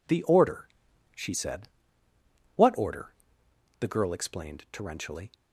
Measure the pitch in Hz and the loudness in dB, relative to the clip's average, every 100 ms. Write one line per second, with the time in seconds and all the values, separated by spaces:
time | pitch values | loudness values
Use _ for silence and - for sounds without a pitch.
0 | - 165 - 180 160 - - _ _ _ | 0 0 6 6 6 2 -14 _ _ _
1 | _ - - 92 76 65 - _ _ _ | _ -12 -8 -6 -6 -8 -12 _ _ _
2 | _ _ _ _ _ - 240 220 104 - | _ _ _ _ _ 4 4 4 -6 -6
3 | - _ _ _ _ _ _ _ 92 110 | -14 _ _ _ _ _ _ _ -2 0
4 | 95 85 - 95 78 78 - - 101 80 | 0 -2 -6 -8 -10 -14 -16 -12 -10 -8
5 | - 78 101 _ _ | -10 -10 -12 _ _